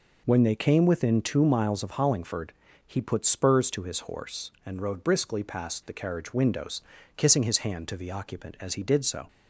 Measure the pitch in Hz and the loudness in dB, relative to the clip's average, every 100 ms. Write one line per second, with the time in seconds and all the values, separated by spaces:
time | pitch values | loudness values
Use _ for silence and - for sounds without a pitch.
0 | _ _ - 123 117 110 - 156 175 165 | _ _ 2 4 4 2 4 4 4 4
1 | 120 113 - 143 151 120 107 104 104 - | 2 2 2 2 4 2 0 -2 -4 -2
2 | 143 104 82 85 80 _ _ _ _ 131 | 0 0 -4 -8 -10 _ _ _ _ -6
3 | - 113 - - 135 131 123 - 90 - | -2 0 2 4 6 4 2 -6 -6 -8
4 | - - - - - _ - 95 101 98 | -8 -10 -10 -12 -14 _ -12 -6 -4 -2
5 | 160 185 - 107 101 92 85 - - - | 0 0 0 -6 -6 -8 -8 -10 -10 -10
6 | 98 85 80 123 131 90 - - _ - | -6 -6 -4 2 2 0 -6 -12 _ -20
7 | - - 151 147 117 - 113 87 87 90 | -20 0 4 4 4 0 -2 -6 -8 -10
8 | 90 98 98 92 - - 92 101 101 143 | -8 -8 -10 -12 -14 -12 -10 -8 0 0
9 | 135 - - _ | 0 -6 -14 _